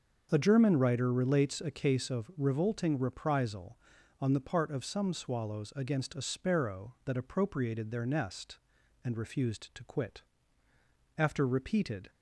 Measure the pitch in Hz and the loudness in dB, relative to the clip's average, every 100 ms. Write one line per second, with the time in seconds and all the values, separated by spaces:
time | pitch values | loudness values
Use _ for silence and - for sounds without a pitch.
0 | _ _ _ 156 185 226 220 151 127 120 | _ _ _ 2 6 8 8 6 4 4
1 | 123 123 127 143 139 - 156 - 147 131 | 2 2 4 4 2 0 -8 -2 2 2
2 | - 123 113 151 139 135 196 - 175 139 | 0 -6 -6 -2 0 2 0 0 0 0
3 | 127 - 156 139 120 101 90 - _ - | -2 -2 0 0 0 -4 -14 -20 _ -20
4 | _ _ 135 139 - 180 156 139 - 202 | _ _ 2 2 2 -2 0 -4 -6 -2
5 | 196 165 - 120 110 107 107 - 131 135 | -2 -4 -4 -4 -4 -6 -8 -8 -4 -2
6 | 123 139 - - 185 175 117 95 107 - | -4 -8 -8 -4 0 0 0 -6 -12 -12
7 | - 127 123 - 196 147 117 113 110 120 | -6 -6 -4 -2 -2 -2 -2 -4 -6 -4
8 | 120 151 98 - - - _ _ _ _ | -2 -2 -4 -8 -16 -20 _ _ _ _
9 | 127 113 107 - 123 104 - - 123 - | -6 -4 -4 -2 -2 -4 -12 -18 -8 -6
10 | 107 - _ _ _ _ _ _ _ _ | -6 -10 _ _ _ _ _ _ _ _
11 | _ - 151 - 135 127 - 214 175 101 | _ -2 -2 2 0 0 0 -2 -2 -6
12 | - _ | -10 _